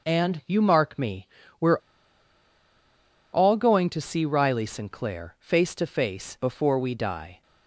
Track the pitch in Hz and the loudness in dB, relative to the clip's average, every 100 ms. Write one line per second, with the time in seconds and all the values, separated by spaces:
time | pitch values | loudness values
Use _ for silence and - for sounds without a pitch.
0 | 160 165 180 170 - 202 208 160 151 - | -2 0 0 -4 -2 0 4 4 4 -2
1 | 120 95 - _ - _ 165 165 _ _ | -4 -6 -14 _ -20 _ 0 0 _ _
2 | _ _ _ _ _ _ _ _ _ _ | _ _ _ _ _ _ _ _ _ _
3 | _ _ _ - 190 214 240 202 180 160 | _ _ _ 2 2 4 4 4 2 -4
4 | - 170 156 143 139 120 110 - 104 - | -6 -4 0 2 2 0 -4 -8 -12 -8
5 | 117 85 85 _ - 170 175 - 170 - | -6 -6 -12 _ 0 2 2 -2 -4 -2
6 | 117 95 - - 127 - 147 135 127 117 | -4 -4 -14 -6 -6 -2 0 0 -2 -4
7 | 107 85 82 87 _ _ | -4 -6 -12 -20 _ _